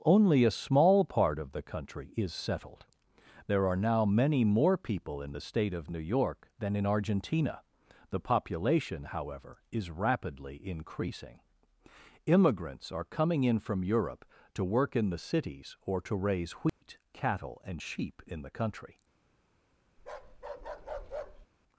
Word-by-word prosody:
Only 165 - +8
a 115 - +6
small 175 - +6
part 75 -4 +2
of 75 -4 -8
the - - -6
country - - -10
is - - -1
settled. - - -6 0.6
There 100 -1 +2
are 90 - +1
now 110 +3 +3
many 125 +6 +4
more 115 - +5
people 90 - -6
in 70 0 -9
the 75 - -9
State 105 -5 -1
of 85 -4 -7
New 85 -1 -6
York 120 +12 -1
than 105 -2 -2
in 100 - 0
Argentina. 105 +8 0 0.5
The - - -3
population, 115 - 0
however, - - -9
is 105 -7 -4
rapidly 70 0 -3
increasing. 80 -8 -8 0.8
Immigrants 130 - +3
are - - -4
coming 155 -3 +1
in 115 -3 +4
from 100 -2 -3
Europe 110 +5 0 0.3
to - - -2
work 125 +8 +1
in 110 -5 +2
the 85 - -3
cities 75 - -4
or 95 -1 -2
to 105 - -4
raise 95 -3 -1
wheat, - - -3
cattle, - - -4
and - - -8
sheep - - -7
in 80 - -9
the 65 - -14
country. 110 -3 -6
105 Hz, 140 wpm, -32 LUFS, 85-130 Hz, 0.8 s, Only